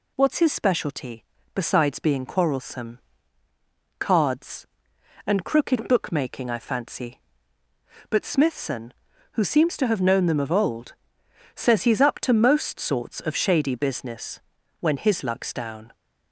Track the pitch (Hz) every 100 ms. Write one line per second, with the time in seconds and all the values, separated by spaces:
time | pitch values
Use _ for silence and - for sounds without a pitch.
0 | _ - 269 - 330 - - 170 147 -
1 | 127 113 _ _ _ - - 180 147 -
2 | 156 139 131 - 170 135 - - 117 120
3 | _ _ _ _ _ _ _ _ _ _
4 | - 175 143 127 - - - _ _ _
5 | _ - - 202 - 302 - 247 240 247
6 | - 160 131 - 123 117 - 123 117 -
7 | 120 - _ _ _ _ _ _ _ -
8 | - 214 - - 320 - - 120 117 _
9 | _ _ _ - 208 302 330 - 240 208
10 | 185 190 175 151 139 180 185 117 - -
11 | _ _ _ _ - - - 220 240 208
12 | 269 - - 226 240 294 - - - 127
13 | 120 - 160 - - 170 139 123 139 127
14 | 127 117 - - _ _ _ _ 165 139
15 | 220 196 131 117 - - 117 110 110 _
16 | _ _ _